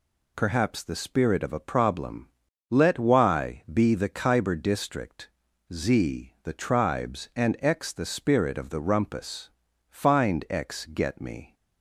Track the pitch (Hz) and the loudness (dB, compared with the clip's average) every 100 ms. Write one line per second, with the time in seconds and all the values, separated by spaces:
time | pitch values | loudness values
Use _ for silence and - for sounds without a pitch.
0 | _ _ _ - 107 123 107 - - 82 | _ _ _ -4 -2 0 -2 -4 -10 -8
1 | - 131 123 90 71 76 - 127 113 90 | -4 0 2 2 -2 -8 -2 0 2 0
2 | 64 58 - _ _ _ _ 123 160 175 | -10 -12 -16 _ _ _ _ 4 4 4
3 | 117 127 110 80 64 64 - 80 113 101 | 4 6 6 2 -2 -10 -2 2 4 4
4 | 98 - 131 123 98 82 82 101 - - | 0 0 2 2 2 -2 0 -2 -4 -10
5 | 58 - - _ _ _ _ 87 85 123 | -12 -16 -20 _ _ _ _ -4 2 4
6 | 80 64 60 _ 82 - - 123 104 65 | 2 -2 -12 _ -12 -10 -2 0 2 -2
7 | 62 67 - - 117 - 143 160 - - | -6 -10 -12 -2 0 2 -2 -2 -6 -8
8 | 85 - - 139 76 65 67 78 78 104 | -8 -4 0 2 0 -4 -6 -4 0 0
9 | 101 64 - - - _ _ _ _ - | 0 -6 -10 -14 -16 _ _ _ _ -2
10 | 143 143 117 82 - 87 71 - - 78 | 2 4 2 -2 -4 -6 -6 -12 -10 -4
11 | 71 - 64 57 - _ _ _ | -4 -4 -12 -12 -16 _ _ _